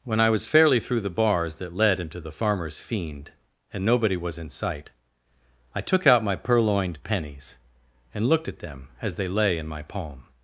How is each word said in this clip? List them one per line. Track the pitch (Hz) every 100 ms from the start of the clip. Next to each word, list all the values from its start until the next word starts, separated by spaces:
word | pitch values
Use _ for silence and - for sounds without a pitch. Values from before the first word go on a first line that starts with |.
When | 123 110
I | 113
was | 110 -
fairly | 156 160 123
through | - 120
the | 98
bars | 87 110 90 82 78
that | 87
led | 87 107 98
into | 80 90
the | 78
farmer's | - 110 98 82 -
fiend, | - 110 82 73 69 _ _ _ _
and | 98
nobody | 101 120 110 90
was | 87 82
in | 80
sight, | - 101 73 - _ _ _ _ _ _ _ _
I | 101
took | - 185 151
out | 123
my | 107 95
purloined | - 120 110 101 92 85
pennies, | - 101 76 71 - - _ _ _ _ _
and | 107 113
looked | 160 -
at | -
them | 80 69 67 -
as | 110 87
they | 92
lay | 101 104 85
in | 78
my | 76
palm. | 76 101 78 67 - _